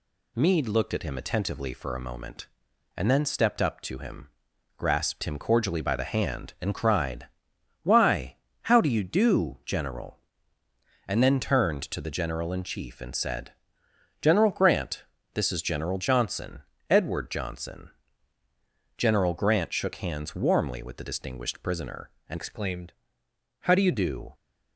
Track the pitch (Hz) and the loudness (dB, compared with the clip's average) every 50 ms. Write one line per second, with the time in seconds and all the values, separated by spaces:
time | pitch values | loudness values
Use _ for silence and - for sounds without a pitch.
0 | _ _ _ _ _ _ _ 117 131 180 190 165 127 107 101 113 104 - - - | _ _ _ _ _ _ _ 2 4 4 4 4 2 2 2 2 2 2 -2 -4
1 | - 78 67 65 - - - 110 98 - 78 67 69 65 64 - - 69 64 64 | -2 -4 -4 -4 -4 -2 -2 0 0 -2 -4 -4 -4 -6 -6 -6 -6 -6 -6 -4
2 | 64 62 62 58 57 57 - - - _ _ _ _ _ _ _ _ _ _ - | -6 -6 -8 -8 -8 -10 -12 -14 -18 _ _ _ _ _ _ _ _ _ _ -2
3 | 90 110 131 143 151 - - - 120 104 - - 98 82 - - - - 76 65 | 2 2 4 2 2 -2 0 0 0 0 2 0 -2 -2 -2 -6 -10 -10 -8 -8
4 | 69 57 53 53 62 - _ _ _ _ _ _ _ _ _ _ - 80 73 73 | -8 -10 -10 -12 -14 -18 _ _ _ _ _ _ _ _ _ _ 0 0 2 2
5 | - - - _ - 78 76 71 - - 113 120 110 98 85 80 71 76 67 62 | 0 -4 -6 _ -6 -4 -4 -4 0 2 2 2 2 0 -4 -2 0 0 -2 -2
6 | 67 - - 110 101 73 58 55 52 - - _ - 98 101 - - 113 107 90 | -2 -2 0 -2 0 0 -2 -6 -8 -12 -12 _ -4 -4 -2 0 2 2 2 2
7 | 71 65 62 60 - - _ _ _ _ _ _ _ _ _ _ _ 165 214 233 | 2 -2 -4 -8 -12 -16 _ _ _ _ _ _ _ _ _ _ _ 4 6 6
8 | 214 160 104 76 64 65 - _ _ _ _ _ - - 240 240 180 147 117 110 | 6 4 2 0 -2 -8 -14 _ _ _ _ _ 0 4 4 6 6 4 2 2
9 | 98 95 - 185 226 240 196 104 85 67 60 - _ - - 85 73 67 62 60 | 0 0 2 2 4 6 4 4 2 0 -4 -10 _ -2 -2 -2 -2 -2 -4 -6
10 | 50 50 - _ _ _ _ _ _ _ _ _ _ _ _ _ _ _ _ _ | -10 -10 -14 _ _ _ _ _ _ _ _ _ _ _ _ _ _ _ _ _
11 | _ - 98 113 127 131 139 131 - - 143 131 104 85 76 69 - - - 90 | _ -2 2 4 4 4 2 2 0 2 2 4 4 2 0 -4 -6 -8 -8 -8
12 | 71 76 76 - 85 82 82 82 85 85 92 92 92 - - 101 - 60 - - | -6 -6 -4 -4 -4 -2 -2 -2 -2 -2 -2 -4 -4 -6 -8 -8 -8 -10 -10 -12
13 | 62 62 - - - 67 62 58 57 - _ _ _ _ _ _ _ _ _ _ | -12 -8 -6 -6 -4 -4 -4 -6 -8 -12 _ _ _ _ _ _ _ _ _ _
14 | _ _ _ _ - 151 170 202 220 208 - - 190 180 117 76 65 - - - | _ _ _ _ 2 4 6 6 4 4 4 4 4 4 4 4 0 -6 -10 -12
15 | - _ _ _ _ _ _ 110 104 - 95 82 - - 82 76 78 85 95 95 | -12 _ _ _ _ _ _ -4 -2 -2 -2 -4 -2 -2 -2 0 0 -2 -2 -2
16 | - - 131 127 113 98 - - 52 50 50 - - _ _ _ _ _ 170 208 | 0 2 2 2 2 0 -2 -8 -8 -10 -12 -16 -16 _ _ _ _ _ 4 4
17 | 190 131 92 76 64 - - 73 65 57 55 - - - - 50 - - _ _ | 4 2 -2 -2 -4 -4 -4 -4 -4 -4 -8 -10 -12 -12 -12 -14 -16 -20 _ _
18 | _ _ _ _ _ _ _ _ _ _ _ _ _ _ _ _ _ _ _ - | _ _ _ _ _ _ _ _ _ _ _ _ _ _ _ _ _ _ _ 0
19 | 123 113 110 104 92 90 85 - 104 104 110 98 82 - - - - 92 - - | 2 2 4 4 2 2 0 2 2 2 2 2 0 -2 -4 -4 -4 -4 -4 -4
20 | - 90 78 73 76 - - 87 107 156 190 143 87 69 62 60 57 60 65 - | -4 -4 -2 -4 -6 -6 -4 -2 0 2 2 2 0 -2 -4 -6 -8 -10 -10 -10
21 | 67 64 65 - - 69 64 62 60 57 - - - 92 90 82 73 58 50 - | -8 -8 -8 -8 -8 -8 -8 -6 -8 -8 -8 -6 -4 -4 -4 -4 -4 -8 -8 -10
22 | - - _ _ _ - 85 85 - - - - 101 95 90 87 90 87 _ _ | -14 -16 _ _ _ -8 -8 -8 -8 -10 -8 -4 -4 -4 -4 -4 -8 -12 _ _
23 | _ _ _ _ _ _ _ _ _ _ _ _ - - 185 185 196 185 135 107 | _ _ _ _ _ _ _ _ _ _ _ _ 2 2 4 4 4 2 2 2
24 | 95 78 67 58 55 55 - _ _ _ _ _ _ _ _ | 0 0 0 -4 -8 -12 -16 _ _ _ _ _ _ _ _